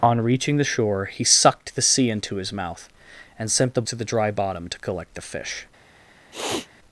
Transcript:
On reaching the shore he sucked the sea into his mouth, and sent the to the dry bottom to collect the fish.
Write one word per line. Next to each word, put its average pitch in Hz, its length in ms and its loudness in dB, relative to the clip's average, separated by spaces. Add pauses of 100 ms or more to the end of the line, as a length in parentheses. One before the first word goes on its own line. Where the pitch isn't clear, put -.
On 117 160 4
reaching 127 380 2
the 143 60 2
shore 104 420 0
he - 180 -8
sucked - 520 4
the 131 60 -2
sea 127 280 4
into 104 280 -4
his 95 140 -6
mouth, 90 380 -8 (480)
and 110 140 -4
sent 127 240 2
the 123 80 2
to 120 120 -6
the 117 80 -6
dry 107 260 0
bottom 95 380 -4
to - 100 -10
collect - 380 -6
the 87 60 -10
fish. - 440 -10 (1300)